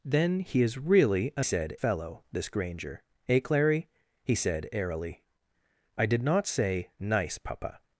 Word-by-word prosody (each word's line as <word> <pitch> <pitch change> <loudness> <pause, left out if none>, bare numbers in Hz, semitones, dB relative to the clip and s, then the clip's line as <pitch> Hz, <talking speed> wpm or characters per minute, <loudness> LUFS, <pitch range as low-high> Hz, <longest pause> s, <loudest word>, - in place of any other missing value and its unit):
"Then 165 +6 +2
he 140 -9 +2
is 120 +2 -1
really 135 - +4
a 135 - +1
said 80 - -1
fellow, - - -3
this - - -4
Granger, 90 -5 -6 0.3
eh, 125 +1 +6
Clary?" 155 +3 +2 0.3
he - - +1
said 80 -1 -1
airily. 85 -5 -5 0.7
"I 110 - +2
did 120 +2 +1
not 195 +9 +2
say 95 -4 -1
nice, 105 0 0
papa." - - -10
120 Hz, 150 wpm, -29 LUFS, 95-150 Hz, 0.7 s, eh